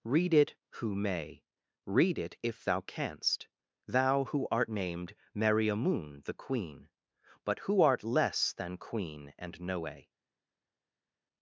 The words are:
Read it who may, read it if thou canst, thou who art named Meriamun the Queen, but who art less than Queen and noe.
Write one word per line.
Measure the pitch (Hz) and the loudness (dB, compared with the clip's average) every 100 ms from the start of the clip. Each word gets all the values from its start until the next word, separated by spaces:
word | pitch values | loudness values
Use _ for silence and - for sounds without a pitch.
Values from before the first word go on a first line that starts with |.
Read | 117 147 180 | 2 2 6
it | 156 143 - _ - | 6 6 0 _ -4
who | 113 | -2
may, | 101 101 90 78 76 _ _ _ _ | 0 0 -2 -4 -12 _ _ _ _
read | - 104 185 113 | 0 4 4 2
it | 85 - | -6 -4
if | 120 - | -6 -2
thou | - 92 | -2 -2
canst, | - - 123 76 - - - _ _ _ | -2 -6 -6 -4 -4 -4 -6 _ _ _
thou | - 120 131 139 | -2 0 2 2
who | 135 143 120 | 0 -2 0
art | 117 123 | 0 0
named | 107 92 85 90 - _ 104 | 0 -2 -4 -8 -12 _ 0
Meriamun | 110 107 107 104 151 135 76 71 | 2 4 2 2 0 -2 -4 -10
the | - - | -10 -10
Queen, | - 131 85 71 71 _ _ _ _ - | -4 -4 -4 -12 -20 _ _ _ _ -8
but | - 104 - | -4 -2 0
who | 202 | 4
art | 151 127 | 6 4
less | 110 139 120 - - | 0 0 0 0 -4
than | - 90 90 | -4 -8 -8
Queen | - 113 85 76 71 - | -6 -4 -4 -8 -14 -12
and | 90 87 | -12 -8
noe. | 87 92 78 71 _ _ _ _ _ _ _ _ _ _ _ _ _ _ | -4 -4 -4 -10 _ _ _ _ _ _ _ _ _ _ _ _ _ _